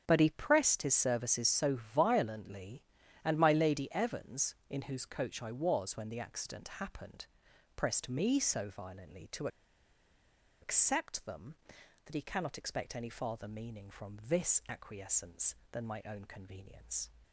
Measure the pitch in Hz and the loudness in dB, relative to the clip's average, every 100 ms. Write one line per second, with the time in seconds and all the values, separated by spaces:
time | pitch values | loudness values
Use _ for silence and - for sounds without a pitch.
0 | - 160 156 - - 302 - - 143 - | 6 8 8 6 6 6 6 2 2 2
1 | 131 120 120 - 117 - 147 131 110 139 | 2 2 0 2 2 4 2 2 0 4
2 | 190 240 113 110 98 101 95 127 _ _ | 6 6 2 -4 -8 -10 -10 -12 _ _
3 | - - 160 156 160 156 160 147 139 175 | -20 -4 0 6 8 8 6 4 0 0
4 | 233 - - 127 - - _ 139 131 131 | -2 -2 -8 -4 -4 -4 _ -6 -4 -6
5 | - - 135 - 113 123 170 135 95 - | -6 -4 -4 -4 -8 -2 0 0 0 -6
6 | 110 117 107 - - 104 - - 196 - | -6 -6 -8 -8 -8 -10 -12 -10 -10 -10
7 | - - - _ _ - _ - 127 - | -14 -14 -18 _ _ -20 _ -2 0 0
8 | - 127 214 277 - - 104 98 95 95 | -4 0 2 2 2 0 -4 -8 -10 -12
9 | 90 92 80 - 143 _ _ _ _ _ | -14 -14 -12 -6 -6 _ _ _ _ _
10 | _ _ _ _ _ _ - - - 202 | _ _ _ _ _ _ -2 0 2 0
11 | - - - 80 104 160 - - - _ | -2 -10 -8 -10 -12 -16 -20 -20 -20 _
12 | - 147 - 202 156 - - 135 - 123 | -6 -6 -4 -4 -4 -6 -6 -6 -6 -6
13 | 117 - 123 113 107 107 117 107 98 - | -8 -4 -4 -4 -8 -8 -8 -10 -14 -12
14 | 101 101 110 175 170 - - 120 - 101 | -10 -10 0 0 2 -2 -2 -10 -10 -12
15 | 95 - 90 82 - - - 123 113 107 | -4 -4 -4 -8 -8 -8 -8 -6 -4 -6
16 | - 104 98 - 95 95 92 104 - - | -6 -10 -10 -12 -12 -14 -14 -18 -8 -8
17 | - - - | -8 -14 -20